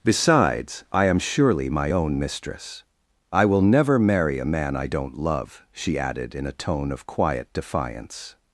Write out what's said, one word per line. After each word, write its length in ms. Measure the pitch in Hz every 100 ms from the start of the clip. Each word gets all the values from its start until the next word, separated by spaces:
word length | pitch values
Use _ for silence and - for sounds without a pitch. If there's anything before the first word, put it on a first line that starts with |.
Besides, 800 | 110 101 - 156 82 58 - - _
I 140 | 92
am 140 | 98 90
surely 500 | - - 139 80 67
my 240 | 73 73
own 260 | 90 78 69
mistress. 680 | 73 - - - - - _ _ _ _ _
I 140 | 90
will 160 | 104 98
never 380 | 98 131 143 131
marry 400 | 104 98 78 67
a 60 |
man 300 | 65 80 71
I 120 | 67 69
don't 320 | 76 67 65
love," 460 | 80 73 57 - _
she 260 | - - 69
added 340 | 67 64 60
in 140 | 71 69
a 60 |
tone 380 | - - 73 71
of 140 | 67
quiet 460 | - - 85 65 60
defiance. 800 | - - 82 62 55 57 - - _ _